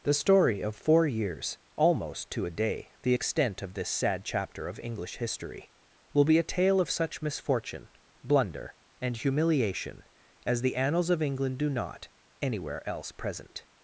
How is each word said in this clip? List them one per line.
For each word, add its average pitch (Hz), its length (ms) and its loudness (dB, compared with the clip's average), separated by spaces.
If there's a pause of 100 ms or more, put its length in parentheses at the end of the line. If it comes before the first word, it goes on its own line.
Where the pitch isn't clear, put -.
The 143 120 2
story 156 460 4
of 107 140 -2
four 160 300 4
years, 110 540 -4 (160)
almost 120 560 0
to 101 160 -2
a 87 40 -4
day 95 400 -4 (120)
the 123 100 2
extent 123 500 0
of 92 120 -8
this 95 160 -4
sad 101 340 -2
chapter 98 420 -4
of 98 140 -8
English 104 380 -8
history, - 540 -8 (420)
will 143 100 6
be 156 140 6
a 165 60 2
tale 190 360 2
of 175 100 2
such - 320 -4
misfortune, 127 680 -2 (340)
blunder 107 520 0 (260)
and 123 160 -4
humiliation 135 880 0 (420)
as 120 160 0
the 123 160 0
annals 160 320 2
of 160 120 2
England 135 360 0
do 147 100 0
not 120 400 -4 (340)
anywhere 90 460 -4
else 85 240 -6
present. - 540 -8 (180)